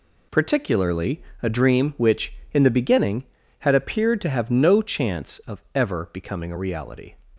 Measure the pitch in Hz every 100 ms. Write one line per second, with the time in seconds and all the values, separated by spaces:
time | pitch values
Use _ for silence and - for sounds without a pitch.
0 | _ _ _ - 156 294 294 110 90 85
1 | 87 156 - - 117 113 131 127 143 143
2 | 113 107 - - - 151 139 120 131 254
3 | 117 107 - _ _ _ 147 135 - -
4 | 226 233 160 131 113 123 151 208 214 -
5 | 120 85 - - - - _ 135 113 87
6 | 85 95 - 95 85 85 95 82 62 55
7 | - - -